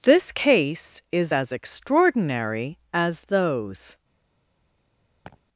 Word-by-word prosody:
This 300 +8 +6
case 165 - +1
is 170 0 -1
as 135 -5 -1
extraordinary 145 - 0
as 170 -2 -1
those." 135 - -3
165 Hz, 75 wpm, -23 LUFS, 130-210 Hz, -, This